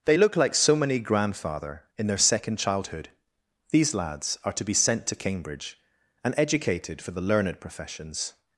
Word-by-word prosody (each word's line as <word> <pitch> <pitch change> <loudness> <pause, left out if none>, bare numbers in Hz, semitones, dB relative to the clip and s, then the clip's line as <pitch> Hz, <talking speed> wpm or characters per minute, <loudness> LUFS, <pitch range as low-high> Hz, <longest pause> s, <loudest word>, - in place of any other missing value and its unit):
They 155 - +6
look 205 +3 +5
like 165 - +3
so 150 - +6
many 140 -4 0
grandfather 100 -9 -3
in 110 - -4
their 100 -1 -2
second 110 +1 +4
childhood. 95 -6 -3 0.6
These 155 -1 +4
lads 80 -7 -4
are - - -3
to - - -4
be - - -3
sent - - +4
to - - -1
Cambridge, 75 -7 -7 0.5
and 125 +1 -1
educated 150 - -1
for - - -9
the 90 - -8
learned 95 -2 0
professions. 75 0 -8
105 Hz, 170 wpm, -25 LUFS, 85-135 Hz, 0.6 s, They